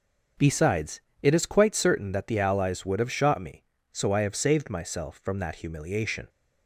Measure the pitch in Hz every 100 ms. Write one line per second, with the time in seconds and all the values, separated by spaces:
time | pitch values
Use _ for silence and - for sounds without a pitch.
0 | _ _ _ _ 143 - 156 87 76 -
1 | _ _ 139 165 - - 208 - 180 165
2 | 98 95 - 107 98 98 92 90 92 98
3 | 123 - 143 92 82 - _ _ _ -
4 | 104 101 104 - 139 151 - 92 82 90
5 | 73 - - 98 85 - 85 80 78 104
6 | 110 - 55 _ _ _